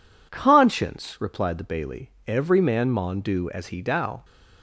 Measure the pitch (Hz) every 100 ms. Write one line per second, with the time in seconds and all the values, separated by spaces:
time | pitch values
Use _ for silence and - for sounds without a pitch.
0 | _ _ _ - 262 294 254 - 90 -
1 | - - 107 - 92 85 - 82 71 62
2 | - _ - 117 156 185 170 113 127 113
3 | 90 98 101 95 87 92 - 90 104 160
4 | 123 - _ _ _ -